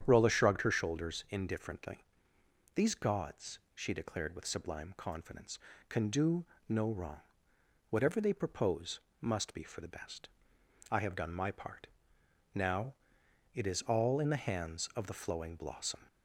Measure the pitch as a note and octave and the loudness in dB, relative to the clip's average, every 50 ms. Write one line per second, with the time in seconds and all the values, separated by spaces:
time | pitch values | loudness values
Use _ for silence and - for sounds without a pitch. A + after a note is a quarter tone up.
0 | - - B2 A#2 A2+ A2 - - A#2+ G#2 F#2+ F2+ - A2+ - - - E2+ E2 E2 | 8 10 8 10 10 8 6 8 6 6 6 6 2 2 2 2 0 -2 -2 -2
1 | E2+ E2+ E2 - - - G#2 G2 F#2+ F2 F#2 D#2 - - D#2+ E2 - - - - | -4 -6 -6 -8 -8 -6 -4 -4 -2 -2 -4 -6 -6 -10 -10 -8 -10 -12 -12 -12
2 | _ _ _ _ _ _ _ _ _ _ _ _ _ - _ - G#3 A3+ - - | _ _ _ _ _ _ _ _ _ _ _ _ _ -4 _ 2 2 2 2 2
3 | - A#2 G#2 G2+ D#2+ - - _ - - - - _ _ _ - - - G2 G2 | 2 2 2 2 0 -4 -8 _ -14 -14 -14 -14 _ _ _ -8 -4 -4 -4 -4
4 | - - - F2+ D#2 D#2 E2 F2 - - - - - F2+ D#2 D2+ D2+ F#2 F#2+ - | -6 -6 -4 -4 -4 -4 -6 -6 -8 -6 -6 -4 -4 -4 -6 -6 -8 -10 -12 -8
5 | - - E2 E2 - - - - - - - - - - - - - _ - A#2+ | -6 -6 -6 -6 -8 -12 -14 -14 -12 -14 -14 -14 -14 -20 -20 -20 -16 _ 0 0
6 | G#2+ G#2 G#2 C#3 D3+ E3 E3+ F3 E3+ _ - - _ - A2 A2 A2 A2 A2 F#2 | 2 2 2 4 4 4 2 0 -2 _ -18 -20 _ 0 0 2 2 0 0 -2
7 | F2 D2+ D2+ D#2+ - _ _ _ _ _ _ _ _ _ _ _ _ _ - A2 | -4 -6 -8 -10 -16 _ _ _ _ _ _ _ _ _ _ _ _ _ 2 4
8 | B2+ D3+ E3+ A3+ G#3 G#3 G2+ - - - - - B2 F#2+ E2 D#2 F2 - - - | 4 4 2 2 0 0 0 0 -4 -6 0 2 2 2 2 0 -4 -10 -10 -10
9 | _ _ _ _ - A#2 A2+ G2+ - - - - D#2 - - - E2 E2+ - - | _ _ _ _ -2 -2 0 0 -2 -6 -8 -12 -12 -10 -12 -12 -12 -10 -12 -12
10 | - - - - - - _ _ _ _ _ _ _ _ _ _ - - A2+ G#2 | -12 -12 -14 -16 -16 -20 _ _ _ _ _ _ _ _ _ _ -4 0 0 0
11 | G#2 G2+ F#2+ G2 F2 E2 E2+ F2+ F#2 G2+ - - - - - - - - - _ | 0 0 -2 -4 -4 -4 -2 -2 -2 -2 -4 -6 -10 -12 -12 -12 -20 -20 -20 _
12 | _ _ _ _ _ _ _ _ _ _ _ G2 F#2+ F#2 F#2 F#2+ A2+ C3+ - _ | _ _ _ _ _ _ _ _ _ _ _ 0 0 2 2 0 -2 -4 -8 _
13 | _ _ _ _ _ _ _ _ _ _ _ B2+ G#2+ G2 F2+ - - - A2+ A2+ | _ _ _ _ _ _ _ _ _ _ _ -2 -2 0 -2 -2 0 2 4 4
14 | A2+ B2 C3+ D3 D3+ D3 D3+ B2 - - G2 F2 E2+ D#2+ E2 E2+ - - - - | 4 4 4 2 2 2 0 0 0 -2 -2 -2 -2 -6 -6 -6 -8 -6 -4 -6
15 | G2+ - G2 - - - F2 E2 E2 E2 E2+ E2 D#2 C#2+ C2 - - - - - | -4 -4 -8 -6 -2 -2 -2 -2 -2 -6 -8 -8 -8 -8 -8 -6 -6 -6 -6 -6
16 | - - _ _ | -12 -20 _ _